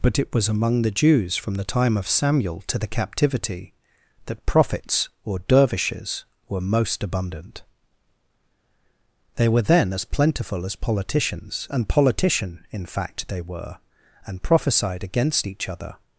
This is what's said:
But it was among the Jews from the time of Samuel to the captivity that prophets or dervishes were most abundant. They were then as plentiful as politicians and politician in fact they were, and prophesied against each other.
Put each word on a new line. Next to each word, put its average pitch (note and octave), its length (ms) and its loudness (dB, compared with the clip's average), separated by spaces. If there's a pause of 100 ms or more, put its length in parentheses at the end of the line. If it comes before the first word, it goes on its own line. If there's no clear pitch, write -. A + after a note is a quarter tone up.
But B2 160 2
it - 160 -2
was G#2 160 2
among A#2 320 2
the A2 100 0
Jews A#2 440 2
from G2+ 200 -6
the G2 80 -4
time B2 320 2
of G2 120 -2
Samuel A#2 600 0
to - 120 -4
the G2+ 80 -2
captivity - 840 -2 (520)
that - 200 -8
prophets - 640 2 (140)
or G2 160 -4
dervishes - 880 2 (220)
were F#2+ 140 -4
most G#2+ 420 0
abundant. F2+ 600 -6 (1700)
They A#2 120 4
were A#2 140 4
then A2 320 4
as F#2+ 120 -6
plentiful A#2 600 0
as F#2 100 -6
politicians - 920 -2
and B2 180 -2
politician B2 840 2
in F#2+ 140 -6
fact - 440 -6
they F#2 120 -4
were, E2+ 360 -10 (480)
and F#2+ 180 -6
prophesied G#2 600 2
against B2 440 -2
each F#2+ 240 -6
other. F2 260 -10 (220)